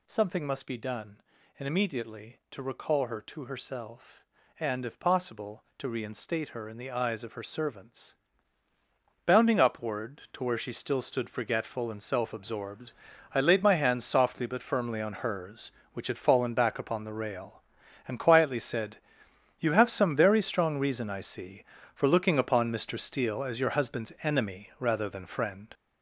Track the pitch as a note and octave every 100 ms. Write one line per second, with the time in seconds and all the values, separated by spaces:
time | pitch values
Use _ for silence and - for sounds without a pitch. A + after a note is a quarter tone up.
0 | _ - G3 F3+ D3 C3+ - A#2+ B2+ A#2+
1 | G#2 G#2 _ _ _ _ C#3 E3 G3+ C3+
2 | A2+ G#2+ A2 - _ - C3 B2+ - D3
3 | A#2+ A2 - D#3 B2 C3 - B2+ A2 A#2
4 | - - _ _ _ _ D3+ B2+ B2 -
5 | F3 F#3 - A2 G#2 G#2+ _ - C3+ A#2
6 | G#2 G#2+ - E3 D3+ A#2 G#2+ A2+ B2+ B2
7 | B2 A2 A2+ - - - D#3 A2 F#2+ -
8 | - _ _ _ _ _ _ _ _ _
9 | _ _ - G3 A3+ G#3+ B2+ - A#2+ G#2
10 | A2+ D3 - - B2 A2+ - A2+ - C3+
11 | - - B2 - A2+ A2+ - - A#2 G#2
12 | - B2+ A2 A2 G2+ G#2+ G2 G#2 B2 _
13 | - - - C#3 C#3+ F#3+ G3+ E3+ C#3 B2
14 | - C3+ B2+ - A#2+ B2+ - C3 A#2+ A2
15 | G#2+ G2 A#2+ G2 F#2 A2+ - _ _ -
16 | - A#2 - B2+ A#2+ A#2 A#2 - - A2
17 | G#2+ A2 G#2+ F#2 G2 - _ _ - -
18 | - B2+ - D#3+ D3+ B2 - A#2 G#2+ -
19 | _ _ - _ _ _ D#3+ E3 A#3 -
20 | F#3+ C#3+ F3+ A3 - - D#3+ C#3+ C#3 B2
21 | G#2+ G2 - - F#2 G2 _ - - -
22 | C#3 F3 F3+ D3 - B2 A#2 A2+ - A2+
23 | - - A#2+ G#2+ C3+ A#2 B2+ D3 C3 B2
24 | A2 - D#3 D3 G#2 F#2 G#2 - B2 A2
25 | G#2 F#2+ F2+ - A2 G2 G#2+ - _ _